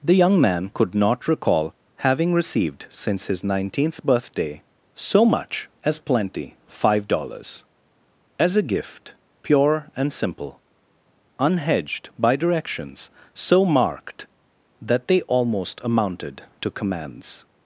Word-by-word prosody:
The 175 +5 +5
young 185 -1 +6
man 95 -3 +2
could 90 - 0
not 105 +4 +2
recall 80 - +1 0.2
having 165 +7 +2
received 120 - 0
since 95 -2 -3
his 95 -2 -3
nineteenth 100 +12 -2
birthday 120 - -1 0.3
so - - +5
much - - 0
as 155 +1 0
plenty 120 -10 -3
five 105 -1 +1
dollars, - - -4 0.8
as 180 +4 +3
a 210 - +5
gift 110 -10 -6 0.3
pure 150 +1 +3
and 135 +2 -1
simple - - -4 0.8
unhedged 150 - 0
by 115 +2 +4
directions 145 - -2 0.2
so 185 +2 +4
marked 140 -9 0 0.5
that 125 +1 0
they 185 -1 +4
almost 120 -7 0
amounted 100 - -2 0.2
to - - -1
commands. 85 - -4
125 Hz, 120 wpm, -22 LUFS, 95-155 Hz, 0.8 s, young